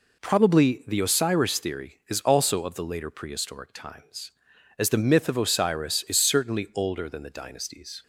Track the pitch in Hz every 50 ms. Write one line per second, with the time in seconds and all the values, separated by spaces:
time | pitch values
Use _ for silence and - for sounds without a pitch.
0 | _ _ _ _ - - 196 196 220 196 170 160 143 131 120 - - - 104 101
1 | 95 92 - - 160 170 185 170 131 - - - - 82 69 67 67 67 - _
2 | _ - 104 - - - 139 143 139 - 104 90 82 90 87 - 85 82 87 85
3 | 78 76 _ - - 76 71 71 - - - 69 65 _ _ - - 76 - -
4 | _ _ - - - - _ _ _ _ _ _ _ _ _ - 110 - - 107
5 | 107 123 151 160 - - 131 123 110 - - - 92 87 82 78 78 73 - -
6 | - - 90 - - - - 139 127 117 113 107 98 - _ 101 98 95 92 90
7 | 85 78 80 76 71 71 _ 69 65 65 65 - - - - - - - - -
8 | _